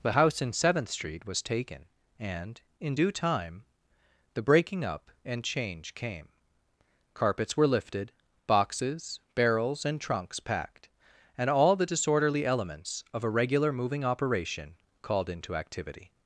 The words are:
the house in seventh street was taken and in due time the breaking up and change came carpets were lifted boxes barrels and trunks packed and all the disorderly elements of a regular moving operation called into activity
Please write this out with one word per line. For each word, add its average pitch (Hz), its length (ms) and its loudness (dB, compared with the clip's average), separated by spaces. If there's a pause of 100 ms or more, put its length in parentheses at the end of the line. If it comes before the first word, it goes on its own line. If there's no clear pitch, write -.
the 113 100 0
house 151 300 4
in 123 120 -2
seventh 165 360 2
street - 380 -8
was 92 160 -4
taken 113 420 -4 (360)
and 90 400 -8 (180)
in 147 160 -4
due 160 180 2
time 104 520 -4 (720)
the 113 80 -4
breaking 165 420 4
up 78 260 -6 (140)
and 120 180 -4
change 95 520 -6
came 90 340 -10 (840)
carpets 110 420 0
were 151 100 6
lifted 120 440 -2 (340)
boxes 127 760 0 (120)
barrels 120 540 2
and 151 120 -2
trunks 98 400 -4
packed - 500 -6 (460)
and 127 140 0
all 147 260 6
the 180 120 0
disorderly 151 580 2
elements 92 680 -2
of 117 120 -4
a 117 60 0
regular 131 440 2
moving 131 320 -4
operation 101 680 -2 (260)
called 95 300 0
into 85 240 -6
activity 78 560 -8 (140)